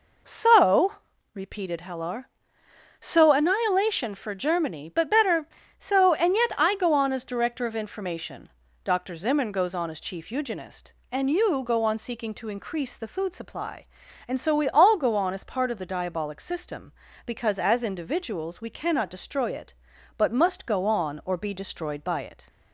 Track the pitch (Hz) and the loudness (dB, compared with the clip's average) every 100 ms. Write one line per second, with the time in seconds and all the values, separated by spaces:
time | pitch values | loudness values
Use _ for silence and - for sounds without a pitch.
0 | _ _ - - 453 440 190 202 381 - | _ _ -16 0 6 8 8 6 4 -2
1 | _ _ _ 196 190 - 190 165 175 170 | _ _ _ -12 -10 -8 -6 -6 -6 -6
2 | 165 220 254 _ _ _ _ - - _ | -6 -6 -10 _ _ _ _ -20 -20 _
3 | - 330 311 285 311 427 453 381 427 - | 0 6 8 8 4 2 2 2 2 0
4 | 220 196 214 196 285 349 285 156 156 330 | -4 -6 -8 -4 0 2 0 -4 -4 -2
5 | 311 427 415 339 294 - _ _ - 392 | 2 4 4 0 -2 -20 _ _ 0 4
6 | 370 - 359 403 466 - 320 392 349 294 | 6 4 2 2 0 2 0 2 2 2
7 | 269 262 - 247 240 240 233 220 214 - | 2 -2 -4 -2 -2 -2 -4 -4 -6 -6
8 | 185 165 - 127 - _ _ _ - 180 | -6 -6 -8 -14 -18 _ _ _ -2 -2
9 | - 165 196 294 226 190 180 180 165 160 | -2 -6 0 0 0 -2 -2 -2 -4 -6
10 | - 175 - 254 277 175 117 - - _ | -8 -10 -6 -6 -4 -8 -10 -18 -20 _
11 | _ 262 269 330 440 277 240 233 220 220 | _ -2 0 2 2 0 0 0 0 -2
12 | - 240 220 214 226 202 - 320 269 - | -6 -6 -6 -8 -8 -10 -6 -6 -6 -8
13 | 240 - 381 - - 175 135 73 - - | -8 -4 -4 -4 -12 -8 -8 -10 -18 -20
14 | - - - 254 320 302 294 277 392 392 | -20 -20 -6 -2 0 2 2 6 6 6
15 | 262 214 185 190 - 262 254 208 180 180 | 2 2 0 -4 -6 -4 -2 -4 -4 -4
16 | 175 170 151 147 - 349 - 127 110 _ | -4 -4 -6 -6 -6 -8 -6 -12 -14 _
17 | - - - 226 233 196 180 240 226 185 | -20 -14 -10 -2 -2 0 2 2 0 -6
18 | 165 339 - 185 160 - 226 - 330 302 | -4 -4 -2 -4 -6 -8 -12 -4 -2 0
19 | 190 185 - 285 233 135 - _ _ - | -2 -8 -6 -2 -2 -4 -10 _ _ -20
20 | - - 208 233 349 - - 196 196 214 | -20 0 2 4 2 0 -4 0 2 0
21 | 156 151 - 180 208 190 196 - 156 147 | 0 -4 -4 -4 -4 -6 -8 -6 -6 -6
22 | 165 160 113 - - _ _ | -4 -4 -6 -16 -20 _ _